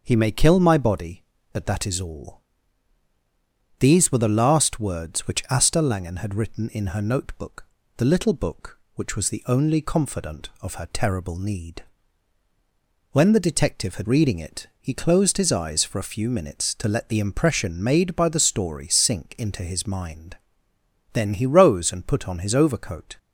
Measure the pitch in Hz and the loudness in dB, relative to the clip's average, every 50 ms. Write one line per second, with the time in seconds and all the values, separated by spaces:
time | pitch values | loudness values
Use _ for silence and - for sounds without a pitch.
0 | _ - 127 110 110 110 - - - 156 175 190 180 170 160 151 120 113 98 87 | _ 2 4 4 4 2 4 6 8 8 8 8 6 6 4 4 4 0 0 0
1 | 90 82 90 - _ _ _ _ _ _ _ 101 - - 98 92 - 104 87 92 | -4 -12 -12 -16 _ _ _ _ _ _ _ -6 -4 -4 -4 -4 -4 -4 -4 -6
2 | 95 82 80 73 64 - - _ _ _ _ _ _ _ _ _ _ _ _ _ | -6 -8 -10 -14 -16 -16 -18 _ _ _ _ _ _ _ _ _ _ _ _ _
3 | _ _ _ _ _ _ _ _ _ _ _ _ _ _ _ _ 131 131 160 185 | _ _ _ _ _ _ _ _ _ _ _ _ _ _ _ _ 6 6 6 6
4 | 165 - - 117 113 107 104 110 117 135 156 151 - - - - 107 98 87 82 | 4 2 2 0 2 2 2 4 4 4 4 4 2 0 -2 -4 -4 -4 -4 -4
5 | 82 82 - - - - 98 - - - 127 120 - - - 170 160 139 110 98 | -8 -8 -8 -8 -6 -4 -6 -6 -4 -2 0 2 2 2 2 2 0 0 -2 -2
6 | 90 85 90 90 - 104 98 104 110 - - - 110 120 - 107 104 87 87 107 | -6 -8 -8 -6 -6 -4 -2 -4 -4 -4 -4 -6 -6 -6 -4 -4 -4 -4 -4 -4
7 | 101 104 123 143 - - - - 85 - _ - - _ _ _ _ _ _ - | -2 0 -2 -2 -4 -6 -12 -12 -12 -14 _ -20 -20 _ _ _ _ _ _ 0
8 | 123 131 175 180 - 226 160 - 95 85 - - - - - _ _ _ _ - | 2 2 2 2 2 0 0 0 -2 -4 -4 -8 -18 -20 -20 _ _ _ _ -10
9 | 98 - - 107 95 - - 104 - - 123 131 151 156 156 156 - - - 165 | -8 -6 -4 -4 -4 -4 -4 -6 -2 0 2 2 2 2 0 0 -2 0 0 0
10 | 147 - - - - 78 78 73 - - _ _ - 90 - - 85 - - - | 0 0 -4 -8 -8 -8 -12 -12 -16 -18 _ _ -12 -10 -8 -10 -12 -8 -2 0
11 | 120 107 95 92 87 90 85 87 95 107 104 90 82 85 82 - - _ _ _ | 0 0 0 -2 -4 -6 -8 -6 -6 -6 -6 -6 -8 -12 -14 -16 -20 _ _ _
12 | _ _ _ _ _ _ _ _ _ _ _ _ _ _ _ _ _ _ _ _ | _ _ _ _ _ _ _ _ _ _ _ _ _ _ _ _ _ _ _ _
13 | _ _ _ 135 156 202 220 220 175 175 - - 151 - - - - 92 - - | _ _ _ 4 6 6 6 4 2 2 2 2 2 2 0 -4 -8 -8 -6 -6
14 | 98 107 127 151 160 139 98 82 78 - - - - _ _ _ _ - 127 - | -2 0 2 4 4 2 0 -4 -8 -12 -14 -16 -18 _ _ _ _ -8 -6 -2
15 | - 165 170 185 202 180 - - 190 170 127 92 82 80 76 76 - - - 98 | 2 2 4 4 4 2 0 0 0 0 0 -2 -2 -4 -2 -4 -4 -2 -4 -8
16 | 92 - - - 107 120 127 101 78 71 - _ - - - - - 107 104 117 | -8 -8 -6 -4 -4 -2 -2 -4 -6 -8 -10 _ -6 -6 -6 -4 -4 -2 -2 -2
17 | - _ 110 107 101 101 - - - 165 - - - 92 82 85 98 120 143 165 | -4 _ -2 -2 -2 -2 -2 0 0 0 0 0 -4 -4 -6 -4 -2 0 2 2
18 | 190 180 170 - 170 165 160 - - - - 113 92 82 76 69 69 - - - | 0 0 -2 -2 -2 0 0 0 0 0 0 -2 -4 -4 -6 -10 -6 -2 0 0
19 | - - - 85 - _ - - 120 104 - - 92 82 92 87 - 98 98 95 | 2 0 -2 -4 -6 _ -10 -6 -6 -6 -6 -6 -8 -6 -6 -6 -4 -4 -6 -6
20 | 90 82 78 80 80 90 - _ _ _ _ _ _ _ _ _ _ _ _ _ | -6 -8 -12 -14 -18 -20 -20 _ _ _ _ _ _ _ _ _ _ _ _ _
21 | _ _ - 120 107 101 104 92 127 131 143 180 190 156 107 87 82 - - 90 | _ _ -4 -4 -2 -2 -2 -2 -2 4 6 8 8 8 6 2 -4 -6 -6 -6
22 | - - 143 135 - - 90 87 90 104 110 135 156 156 113 - - - 85 78 | -4 -4 -4 -4 -4 -6 -8 -6 -4 0 2 2 2 2 0 -4 -8 -12 -12 -12
23 | - _ - _ _ _ | -12 _ -20 _ _ _